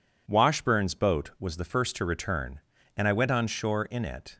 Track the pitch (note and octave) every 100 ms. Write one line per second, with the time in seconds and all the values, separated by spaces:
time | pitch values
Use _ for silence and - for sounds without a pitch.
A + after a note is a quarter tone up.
0 | _ _ - G#2 C3 D3+ - G#2+ F#2+ -
1 | G2+ D#2 D#2 _ F#2 E2 F2 B2+ B2 -
2 | F2+ D#2+ - E2+ B1+ C#2 _ _ _ -
3 | G#2 G2+ B2+ B2+ A2+ - A2 G#2 G#2 A#2+
4 | F#2+ B1+ -